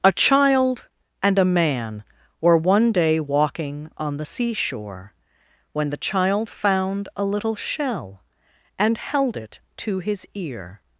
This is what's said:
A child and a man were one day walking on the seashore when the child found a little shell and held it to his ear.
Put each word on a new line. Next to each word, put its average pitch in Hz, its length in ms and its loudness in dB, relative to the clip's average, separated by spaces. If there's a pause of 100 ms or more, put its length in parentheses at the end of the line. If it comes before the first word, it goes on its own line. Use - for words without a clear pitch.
A 196 80 6
child 262 760 2 (340)
and 196 160 2
a 190 80 6
man 135 580 0 (360)
were 170 180 6
one 196 340 4
day 165 280 2
walking 147 800 -2
on 147 200 -4
the 151 80 -6
seashore 107 880 -6 (600)
when 147 180 -2
the 143 60 -4
child 196 520 0
found 196 680 -2
a 202 80 -2
little 208 320 -2
shell 147 640 -6 (560)
and 220 180 2
held 277 400 -2
it - 220 -10 (180)
to 190 220 -4
his 196 340 -4
ear. 110 480 -8 (180)